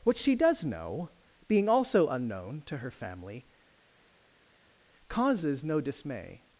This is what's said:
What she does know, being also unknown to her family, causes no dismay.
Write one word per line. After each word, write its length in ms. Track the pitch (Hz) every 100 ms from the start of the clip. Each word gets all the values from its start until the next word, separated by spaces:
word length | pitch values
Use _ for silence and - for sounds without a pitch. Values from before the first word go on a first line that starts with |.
What 140 | - 240
she 180 | -
does 300 | 247 330 330
know, 440 | 156 82 82 107 175 _ _ _ -
being 220 | 214 202
also 400 | 247 254 202 156
unknown 540 | 127 120 95 92 151
to 120 | - 143
her 140 | 123
family, 540 | - 101 92 90 117 - _ _ _ _ _ _ _ _ _ _ _ _ _ _ _ _
causes 540 | 226 262 226 160 139
no 180 | 151 156
dismay. 640 | 135 - 143 117 90 92 _